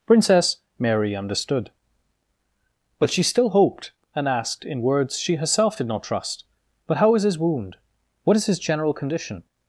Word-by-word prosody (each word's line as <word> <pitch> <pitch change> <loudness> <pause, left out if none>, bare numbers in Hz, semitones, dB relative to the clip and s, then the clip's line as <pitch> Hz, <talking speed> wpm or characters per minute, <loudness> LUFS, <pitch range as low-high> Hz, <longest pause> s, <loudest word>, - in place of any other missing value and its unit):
Princess 190 -6 +5 0.2
Mary 110 -3 0
understood. 100 +5 -3 1.3
But - - +3
she 180 - +1
still 245 +4 +3
hoped, 200 0 +2 0.2
and 145 -2 -2
asked, 115 -3 -3
in 130 -6 -6
words 135 +1 0
she 175 -2 0
herself 210 +7 +1
did 125 - -4
not 105 -3 -5
trust: - - -6 0.4
"But 160 - 0
how 220 +2 +5
is 210 - +1
his 200 -5 +1
wound? 145 - -3 0.5
What 200 +4 +5
is 215 -1 +1
his 195 -6 0
general 155 -3 -1
condition?" 135 - -7
155 Hz, 160 wpm, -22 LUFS, 120-195 Hz, 1.3 s, Princess